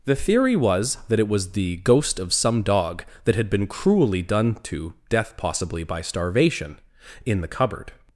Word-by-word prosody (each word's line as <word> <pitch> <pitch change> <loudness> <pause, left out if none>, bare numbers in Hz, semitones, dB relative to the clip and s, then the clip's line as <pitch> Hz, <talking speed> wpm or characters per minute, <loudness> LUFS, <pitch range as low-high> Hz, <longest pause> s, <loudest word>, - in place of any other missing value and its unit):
The 140 - +2
theory 240 - +3
was 115 - +1
that 110 -1 +2
it 110 - +3
was 100 -3 -2
the 90 -3 -3
ghost 125 - +3
of 95 -1 -4
some 115 -1 +3
dog 95 -4 0 0.2
that - - +3
had 115 -2 -1
been 100 0 0
cruelly 140 - +2
done 110 +5 +1
to 80 -2 -8 0.2
death - - -1
possibly 85 0 -4
by 80 - -6
starvation 90 - 0 0.5
in 100 -4 -1
the 80 - -7
cupboard. - - -3
100 Hz, 175 wpm, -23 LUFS, 90-120 Hz, 0.5 s, theory